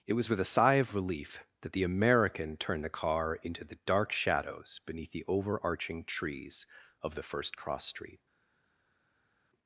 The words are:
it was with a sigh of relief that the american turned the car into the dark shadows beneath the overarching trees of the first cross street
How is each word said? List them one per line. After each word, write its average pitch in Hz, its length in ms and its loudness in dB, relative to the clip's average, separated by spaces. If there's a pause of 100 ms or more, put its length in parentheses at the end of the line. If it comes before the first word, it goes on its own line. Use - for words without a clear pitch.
it 98 60 2
was 117 160 2
with 107 100 2
a 92 60 2
sigh 127 300 6
of 123 200 2
relief 90 480 -4 (180)
that - 140 -10
the 95 100 2
american 92 720 4
turned 78 280 -4
the 78 40 -4
car 80 460 0
into 85 300 -8
the - 200 -16
dark 101 280 2
shadows 78 720 0
beneath 80 240 -8
the 80 160 -6
overarching 90 800 -2
trees 71 600 -6 (360)
of 76 120 -4
the 73 80 -6
first - 340 -6
cross - 300 -4
street - 340 -8 (1400)